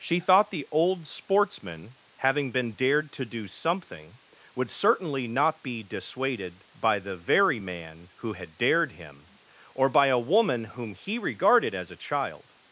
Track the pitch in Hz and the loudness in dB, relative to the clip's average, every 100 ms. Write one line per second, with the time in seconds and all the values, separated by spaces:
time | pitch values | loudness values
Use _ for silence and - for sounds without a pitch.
0 | - 180 180 190 208 165 - 156 175 185 | 0 0 6 4 4 -4 -2 2 2 0
1 | 156 - - 196 196 - 95 80 98 127 | -6 -12 2 4 4 -2 -8 -8 -12 -18
2 | _ - 135 139 135 127 120 104 131 147 | _ -2 0 0 0 0 -2 0 2 2
3 | 156 - 110 117 101 - 165 185 - 82 | -2 -8 -6 -6 -8 -4 -2 -2 -4 -14
4 | 78 107 _ - - 127 123 - 202 - | -14 -20 _ -20 -10 -4 -4 2 2 2
5 | 175 139 120 123 156 - 135 117 101 101 | -2 -4 -2 0 0 0 -8 -8 -6 -8
6 | - - 135 117 92 90 _ - 113 104 | -8 -4 -4 -2 -8 -10 _ -2 0 0
7 | 95 90 87 165 196 123 95 87 80 80 | -2 -8 0 2 4 0 -4 -8 -8 -14
8 | 87 - 117 98 82 - 120 165 151 85 | -18 -8 -6 -6 -10 -2 2 2 0 -6
9 | 78 71 73 - _ - - - 135 143 | -14 -16 -20 -20 _ -20 -14 0 4 6
10 | 139 127 120 202 214 120 110 123 113 95 | 4 2 4 2 4 0 -4 -6 -8 -8
11 | - 233 190 104 196 240 131 95 87 87 | -8 -4 -4 2 4 4 2 -4 -6 -10
12 | - 147 110 76 - - _ | -4 -2 -2 -6 -18 -20 _